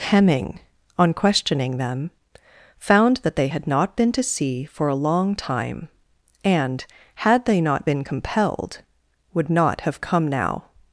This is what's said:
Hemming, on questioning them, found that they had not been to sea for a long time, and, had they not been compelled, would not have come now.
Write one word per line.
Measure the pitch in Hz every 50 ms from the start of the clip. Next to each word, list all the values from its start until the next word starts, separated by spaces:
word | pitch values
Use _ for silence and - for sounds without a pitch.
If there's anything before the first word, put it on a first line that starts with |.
Hemming, | - - 208 202 202 185 151 131 92 - - - _ _ _ _ _ _ _
on | - 180 165 165
questioning | - - 202 202 - - - 160 143 127 127 131
them, | 127 131 123 127 131 147 170 _ _ _ _ _ - _ _ _ - - _ _ _
found | - - 202 202 226 247 254
that | - - - -
they | - 143
had | 165 170 151 -
not | 156 139 139 175 202 _
been | - 233 233 233
to | - 254
sea | - - - 147 135 127 123 139
for | - - - 156
a | 147 139 139 143
long | 151 165 180 190 196 202
time, | - - - 131 117 113 123 120 - 170 - _ _ _ _ _ _ _ _ _ _ -
and, | 196 185 160 135 127 131 131 - _ _ - - _ _
had | - - 214 233 247 247
they | 240 214 180
not | 165 156 139 -
been | - 156 143 139
compelled, | 139 - 143 135 - - - 220 208 165 - - - - - - _ _ _ _ _ _ _ _ _ _ _
would | 175 156 151
not | 165 170 165 139 - -
have | - 165 139 -
come | - - - 170 160
now. | 147 139 131 98 - 53 - - _ _ - _ _